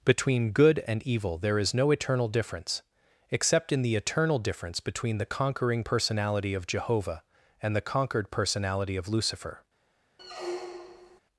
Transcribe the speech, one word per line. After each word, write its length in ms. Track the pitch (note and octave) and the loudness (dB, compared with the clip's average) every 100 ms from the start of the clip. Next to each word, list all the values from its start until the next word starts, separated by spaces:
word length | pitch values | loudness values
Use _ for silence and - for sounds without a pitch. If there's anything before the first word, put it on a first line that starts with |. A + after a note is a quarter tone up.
Between 460 | - B2 - B2+ A2+ | 4 4 2 2 2
Good 340 | G#2 D#3 D#3 - | 6 6 6 -2
and 160 | A2 | -4
Evil 340 | C3 A#2 G2+ E2 | 0 -2 -2 -2
there 220 | G#2+ G#2 | 0 2
is 160 | G2+ | 2
no 160 | A#2+ C#3+ | 2 2
eternal 360 | D3 - B2+ A#2 | 2 0 0 2
difference, 540 | A2+ - F2 - - _ _ _ _ _ | 0 -2 -8 -6 -8 _ _ _ _ _
except 420 | C3 - E3 - | -2 2 2 2
in 120 | C#3 | 0
the 120 | B2 | 2
eternal 440 | G#2+ - - D#3+ C#3 | 2 0 0 2 2
difference 400 | G#2 - E2+ - | 0 -4 -8 -6
between 400 | - - A#2 G#2+ | -6 -4 -2 -2
the 80 | A#2 | -4
conquering 560 | - C#3 C3 B2 A#2 | 0 -2 0 0 0
Personality 760 | G#2+ A#2+ - G#2+ G#2 G#2 G2+ | 0 0 0 0 0 0 0
of 120 | F#2+ F2+ | -4 -2
Jehovah 560 | G2 - A2+ F2+ D#2 _ _ _ _ | -4 0 -2 -2 -8 _ _ _ _
and 140 | G#2+ | -2
the 60 | G#2+ | -2
conquered 500 | - C3+ C3 A#2 G2 | 0 -2 0 -2 -2
Personality 640 | - G2 G#2 G2 G2 G2 | -2 -2 0 -2 -2 -2
of 140 | F#2+ F#2 | -4 -2
Lucifer. 560 | A2 G#2 - - - _ _ _ _ _ _ F#4 F4+ F4 F4+ F4+ F4+ F4+ - - - _ | -2 -2 -6 -12 -14 _ _ _ _ _ _ -16 -10 -8 -8 -10 -14 -16 -20 -20 -20 _